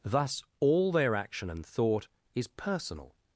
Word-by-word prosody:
Thus 140 0 +1 0.2
all 165 +7 +5
their 140 -10 +4
action 100 -1 -4
and 80 -2 -8
thought 110 +3 +1 0.3
is 125 0 -2
personal. 90 - -5
125 Hz, 145 wpm, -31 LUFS, 100-150 Hz, 0.3 s, all